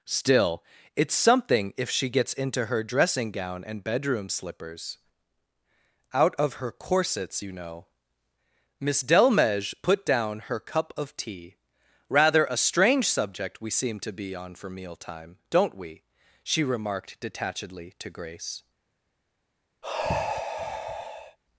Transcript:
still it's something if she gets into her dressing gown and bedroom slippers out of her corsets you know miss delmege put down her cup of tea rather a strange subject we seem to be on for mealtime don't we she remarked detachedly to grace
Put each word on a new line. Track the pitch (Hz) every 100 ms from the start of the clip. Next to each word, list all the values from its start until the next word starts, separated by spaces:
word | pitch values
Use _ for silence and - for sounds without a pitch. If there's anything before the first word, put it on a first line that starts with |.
still | - - - 127 92 85 _ - -
it's | - 156
something | - - 254 - 120 98 -
if | 123
she | - 131
gets | 127 120
into | - 135 127 107
her | 117
dressing | 110 123 180 - 113
gown | 98 92 90
and | 98 107
bedroom | 107 123 143 117 98
slippers | - 90 - 82 82 - - _ _ _ _ _ _ _ _ _ _ _
out | 131 170 -
of | 147 -
her | 123
corsets | - - 185 180 - 92 -
you | 98
know | 92 85 82 - _ _ _ _ _ _ _ _ _
miss | 143 135
delmege | 120 165 254 196 120 104 101 -
put | - 190
down | - 123 110 107
her | - 117
cup | - 160 160 -
of | 143 -
tea | - 92 87 _ _ _ _ _ _
rather | 135 156 156
a | 151 123
strange | - 170 208 277 -
subject | - 104 95 95 -
we | 110
seem | - 127 107
to | 113
be | 95 95
on | 92 90
for | 90 98
mealtime | 92 92 85 - 82 82 98 _
don't | 170 190
we | 95 85 80 _ _ _ _
she | - 160
remarked | 139 117 107 95 - -
detachedly | 113 - 101 - 92 90 87 _
to | 104
grace | 85 85 85 - - _ _ _ _ _ _ _ _ _ _ _ _ - - - - - - - - - - - - - - - _ _